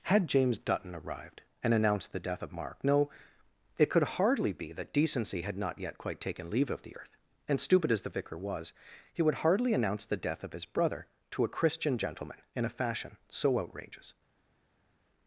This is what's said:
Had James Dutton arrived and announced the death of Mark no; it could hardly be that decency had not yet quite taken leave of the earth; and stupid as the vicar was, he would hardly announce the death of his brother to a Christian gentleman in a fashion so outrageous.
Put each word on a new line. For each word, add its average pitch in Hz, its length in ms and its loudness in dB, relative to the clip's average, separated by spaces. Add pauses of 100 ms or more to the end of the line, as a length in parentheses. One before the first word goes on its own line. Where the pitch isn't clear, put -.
Had 190 240 4
James 131 300 4
Dutton 90 380 -2
arrived 80 480 -10 (180)
and 117 120 4
announced 107 380 2
the 95 80 -4
death 90 240 -4
of 78 120 -8
Mark 80 320 -8
no; 143 260 4 (640)
it 147 140 4
could 156 240 2
hardly 196 380 2
be 78 180 -10
that - 220 -8
decency 135 480 2
had 95 160 -4
not 95 200 -4
yet 85 220 -8
quite 90 220 -6
taken 87 300 -6
leave 120 200 2
of 80 120 -4
the - 140 -14
earth; - 200 -18 (320)
and 139 100 2
stupid 180 320 4
as 107 120 2
the 95 140 -6
vicar 82 220 -6
was, 90 340 -6 (400)
he 170 100 0
would 156 200 2
hardly 214 300 4
announce 104 320 2
the - 100 -2
death 87 300 -4
of 76 80 -8
his 87 120 -8
brother 139 440 -2 (220)
to - 120 0
a 113 80 0
Christian 147 480 0
gentleman 80 400 -6 (160)
in 120 100 -2
a 117 100 -6
fashion 117 420 -4 (100)
so 131 320 0
outrageous. - 560 -10 (1120)